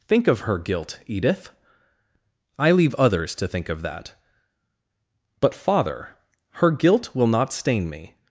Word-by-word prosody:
"Think 230 +2 +3
of - - +3
her 105 -3 -2
guilt, 85 - -6
Edith!" - - -2 1.1
"I 155 +3 +5
leave 175 -6 +4
others 90 -12 +2
to - - -4
think 90 -3 -7
of 80 -1 -5
that. 85 - -10 1.2
But, - - +2
father, - - -2 0.4
her 170 -1 +4
guilt 170 - +2
will 125 -2 +3
not 115 +4 +1
stain 115 - -1
me. 80 +1 -15
125 Hz, 145 wpm, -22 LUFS, -, 1.2 s, I